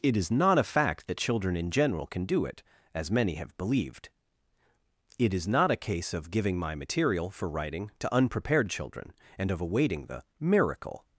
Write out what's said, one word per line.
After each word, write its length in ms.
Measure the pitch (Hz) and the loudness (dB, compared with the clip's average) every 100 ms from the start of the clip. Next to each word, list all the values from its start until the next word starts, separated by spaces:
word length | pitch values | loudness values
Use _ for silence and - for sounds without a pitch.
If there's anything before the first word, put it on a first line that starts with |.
It 140 | 143 107 | 4 2
is 140 | 85 | 2
not 260 | 120 185 175 | 2 4 4
a 60 | |
fact 460 | 113 147 135 - - | 4 2 2 -2 -6
that 100 | 90 | -4
children 400 | - 117 95 87 | 0 0 2 0
in 140 | 87 | 0
general 340 | 110 147 85 69 | 2 2 0 -4
can 180 | 90 | -4
do 220 | 95 180 69 | 0 0 0
it, 180 | - _ _ _ | -6 _ _ _
as 180 | 80 82 | -8 0
many 220 | 113 107 | 0 0
have 240 | 78 69 - | -2 -10 -6
believed. 500 | 95 131 71 - - _ _ _ _ _ _ _ _ _ _ - | 0 0 0 -8 -20 _ _ _ _ _ _ _ _ _ _ 0
It 160 | 117 | 2
is 120 | 92 87 | 2 2
not 260 | 127 175 | 2 2
a 40 | 120 | 0
case 380 | - 87 - | -2 -4 -2
of 180 | 87 82 | -6 -2
giving 260 | 104 101 90 | 0 0 0
my 160 | 80 | -2
material 560 | 78 71 - 156 87 90 | -6 -4 0 2 0 -4
for 200 | - 90 | -6 -4
writing 420 | 76 76 80 104 _ | -4 -4 -6 -8 _
to 140 | - | 0
unprepared 560 | 127 127 104 - 151 104 | 2 2 0 0 0 0
children 420 | - 64 - - - - - | -4 -8 -10 -14 -20 -20 -4
and 140 | 95 | -2
of 80 | 87 | 0
awaiting 460 | 85 107 147 80 64 | 0 0 0 -2 -8
the 180 | 64 _ _ | -12 _ _
"miracle." 640 | 160 202 98 - - - _ | 2 4 2 -2 -10 -12 _